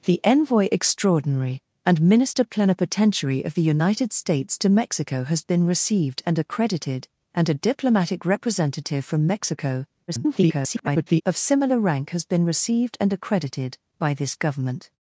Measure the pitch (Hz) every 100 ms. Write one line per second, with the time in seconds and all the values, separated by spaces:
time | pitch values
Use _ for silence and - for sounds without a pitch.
0 | - 170 208 277 302 233 190 175 - -
1 | 196 165 143 135 127 131 _ _ - 165
2 | 170 226 262 - 240 214 196 180 180 -
3 | 214 - 139 131 - 160 160 151 170 220
4 | 254 - - 147 - - 202 202 - -
5 | - 131 127 160 - 175 175 175 - 208
6 | 143 127 - 160 151 - 226 175 - 131
7 | - _ _ - 165 147 208 277 262 220
8 | 170 - 170 208 240 202 147 143 - 139
9 | - 156 156 208 - 156 139 131 135 _
10 | - 139 302 277 170 143 135 - - 147
11 | 156 165 - 170 - 277 277 247 202 143
12 | 147 175 - 175 170 160 - 233 240 -
13 | 202 190 - 196 139 - 127 - _ _
14 | 156 143 139 - 156 139 131 127 - _
15 | _